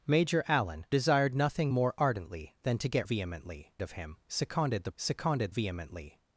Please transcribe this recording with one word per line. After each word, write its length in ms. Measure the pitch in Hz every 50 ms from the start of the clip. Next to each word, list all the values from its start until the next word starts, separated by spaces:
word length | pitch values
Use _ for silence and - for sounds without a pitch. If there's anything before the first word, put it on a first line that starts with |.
| _
Major 360 | - 147 160 175 156 - 165 -
Allen, 380 | - 156 135 107 87 80 80 85 _
desired 460 | 139 135 127 165 151 139 139 139 127
nothing 360 | 135 143 147 - - 160 139
more 240 | 127 123 123 123 -
ardently 580 | - 151 135 117 101 87 67 - 80 78 - _ _
than 160 | - 131 120
to 100 | 110 -
get 200 | 131 - 131
vehemently 720 | 101 - 120 104 92 87 87 78 - - 82 73 - _ _ -
of 100 | 98 -
him, 240 | - 92 82 78 80 _ _ _
seconded 560 | - - 147 - - 170 156 135 120 101 -
the 80 | 95 -
seconded 560 | - - 127 123 - - 170 151 127 110 90
vehemently. 720 | - 120 110 98 90 87 82 73 87 85 76 73 - _ _ _ _